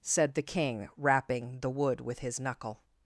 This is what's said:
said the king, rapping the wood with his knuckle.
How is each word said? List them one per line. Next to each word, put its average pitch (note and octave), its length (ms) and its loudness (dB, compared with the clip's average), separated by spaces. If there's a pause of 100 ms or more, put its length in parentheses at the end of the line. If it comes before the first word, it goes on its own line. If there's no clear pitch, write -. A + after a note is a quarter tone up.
said D3 300 4
the D3+ 80 2
king, C3 560 -2
rapping C3 640 2
the C3 100 -2
wood C3 320 0
with A#2+ 180 -6
his B2 200 -6
knuckle. A#2 420 -6 (240)